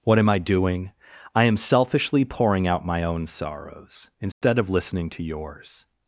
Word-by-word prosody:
What 110 -1 +5
am 110 -1 +5
I 100 -2 +3
doing? 90 +1 -1 0.4
I 115 - +6
am 115 -3 +4
selfishly 135 +4 +3
pouring 105 -7 +1
out 90 0 0
my 85 -1 -3
own 85 -1 -4
sorrows, 75 -2 -10
instead 115 +5 0
of 110 -5 +1
listening 90 -2 -2
to - - -10
yours. 75 -2 -12
95 Hz, 170 wpm, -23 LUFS, 85-115 Hz, 0.4 s, I